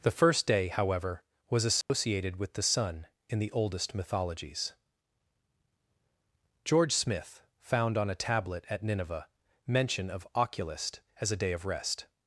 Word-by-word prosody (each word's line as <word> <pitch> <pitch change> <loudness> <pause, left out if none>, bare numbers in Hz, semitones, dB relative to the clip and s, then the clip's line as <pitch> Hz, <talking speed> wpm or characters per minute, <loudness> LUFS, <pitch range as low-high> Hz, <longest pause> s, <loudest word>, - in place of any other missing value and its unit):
The - - +5
first 165 -2 +6
day, 95 -3 +4
however, 95 -1 -1 0.3
was 115 -1 +4
associated 100 -4 +2
with 100 0 -5
the 105 - -5
sun 85 -8 +2 0.2
in 110 - -1
the 105 0 -2
oldest 105 -5 -1
mythologies. 90 -2 -3 1.9
George 160 -3 +5
Smith - - 0 0.2
found 115 -3 +1
on 105 -1 +1
a 95 - -2
tablet 90 -5 -1
at 105 0 -3
Nineveh 90 -7 -3 0.4
mention 125 -6 +2
of 95 0 -9
Oculist 100 -10 -1 0.2
as 110 - +1
a 105 - -1
day 95 -3 0
of 85 +1 -5
rest. 95 - -2
100 Hz, 140 wpm, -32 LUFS, 90-115 Hz, 1.9 s, first